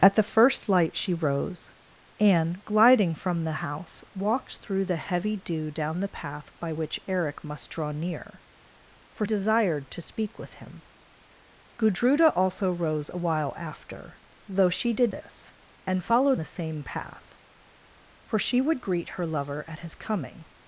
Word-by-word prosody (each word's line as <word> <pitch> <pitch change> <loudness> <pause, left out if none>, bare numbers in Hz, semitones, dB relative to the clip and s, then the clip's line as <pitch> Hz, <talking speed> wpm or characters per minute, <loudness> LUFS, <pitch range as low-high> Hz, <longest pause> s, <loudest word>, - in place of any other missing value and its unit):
At 195 +1 +9
the 215 - +6
first 230 +6 +4
light 180 -5 +3
she 185 - 0
rose, 160 +1 -2 0.5
and, 180 -2 +3
gliding 215 -4 +6
from 170 +1 -2
the 160 -1 -3
house, 150 +4 -5
walked 215 +7 -1
through 195 -2 -2
the 180 -2 0
heavy 185 +5 -2
dew 160 -5 -4
down 155 +2 -3
the 200 - 0
path 150 -5 -9
by 165 -2 -4
which 155 -1 -3
Eric 175 -6 -1
must 150 -5 -7
draw 150 -2 -3
near, 165 +4 -6 0.7
for 210 - -2
desired 205 -8 +2
to 170 - -5
speak 215 +4 -4
with - - -11
him. - - -15 1.0
Gudruda 245 - +5
also 185 +1 +1
rose 155 -4 -1
a 180 - -6
while 160 -4 0
after, 165 -3 -10 0.3
though 190 -2 +4
she 235 +6 +1
did 235 0 +2
this, - - -10 0.3
and 185 -2 0
followed 260 +3 +4
the 160 - -4
same 160 -4 -5
path, - - -9 0.9
for 215 - 0
she 250 +4 +3
would 290 -1 +1
greet 175 -3 -2
her 175 - -3
lover 145 -2 -3
at 160 -1 -10
his 170 -2 -7
coming. 175 -5 -5
180 Hz, 160 wpm, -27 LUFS, 160-210 Hz, 1.0 s, At